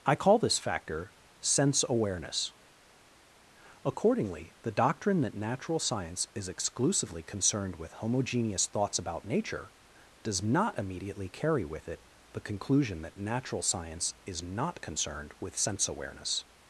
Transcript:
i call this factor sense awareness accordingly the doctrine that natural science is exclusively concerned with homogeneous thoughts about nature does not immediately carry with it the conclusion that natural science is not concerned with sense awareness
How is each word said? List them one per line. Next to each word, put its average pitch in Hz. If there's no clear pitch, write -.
i 143
call 208
this 123
factor 82
sense -
awareness 101
accordingly 139
the 107
doctrine 165
that 104
natural 120
science 92
is 98
exclusively 104
concerned 98
with 80
homogeneous 117
thoughts 101
about 87
nature -
does 98
not 160
immediately 95
carry 147
with 76
it 82
the 107
conclusion 107
that 80
natural 107
science 85
is 87
not 110
concerned -
with -
sense -
awareness -